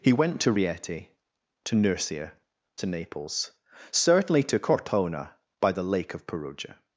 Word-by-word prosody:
He 130 - +7
went 160 +6 +2
to 120 - +5
Rieti, 90 -5 -2 0.6
to - - -2
Nursia, 105 -4 0 0.4
to - - -5
Naples, 85 -2 -4 0.4
certainly 170 -4 +5
to 140 - +1
Cortona 85 -9 0 0.3
by - - +5
the 95 - -4
lake 90 -2 -2
of - - -12
Perugia. 70 +1 -9
100 Hz, 140 wpm, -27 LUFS, 85-135 Hz, 0.6 s, He